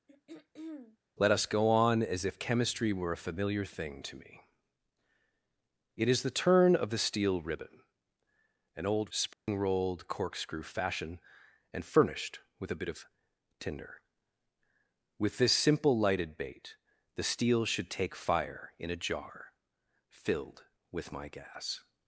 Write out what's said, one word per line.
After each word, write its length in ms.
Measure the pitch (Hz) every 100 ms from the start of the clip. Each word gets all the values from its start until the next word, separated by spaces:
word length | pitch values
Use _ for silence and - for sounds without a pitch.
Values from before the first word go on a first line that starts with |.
| _ 277 - 311 _ 302 320 294 226 _ _ -
Let 120 | 101
us 160 | 104 -
go 200 | 107 110
on 360 | 113 117 113
as 200 | 110 90
if 140 | 98 -
chemistry 540 | - 120 117 - 110
were 200 | 95 87
a 120 | 85
familiar 400 | - 85 101 104
thing 400 | 95 - 80 69
to 120 | - 65
me. 260 | - - _ _ _ _ _ _ _ _ _ _ _ _ _ _ _ -
It 120 | 113
is 140 | 123
the 80 | 131
turn 460 | - 180 180 180 175
of 140 | 104
the 80 | 110
steel 440 | - 107 98 92
ribbon, 400 | 78 76 - - _ _ _ _ _ _ _ _ _ -
an 100 | 92
old 280 | 107 104
spring 460 | - - - - 101
rolled 500 | 98 95 92 90 -
corkscrew 560 | - 90 - - 78
fashion 580 | 78 - 92 - 80 87 - - - _ _
and 120 | 85
furnished 540 | - 156 104 76 - - _ _
with 100 | 92
a 60 | 82
bit 120 | 85
of 180 | 80 - _ _ _ _ _
tinder. 440 | - 71 - - _ _ _ _ _ _ _ _ _ _ _ _
With 200 | 104 -
this 140 | 123
simple 460 | - - 151 151 117
lighted 400 | 104 95 80 76
bait, 380 | 67 - - - _ _ _ -
the 80 |
steel 400 | - - 120 120
should 260 | 110 - 95
take 240 | - 92
fire 600 | - - 85 73 73 - _
in 140 | 85
a 40 | 85
jar 580 | - 78 73 - - _ _ _ _ _ _
filled 580 | - - 80 65 - - _ _
with 200 | 87 -
my 140 | 73 71
gas. 560 | 69 71 - - - _ _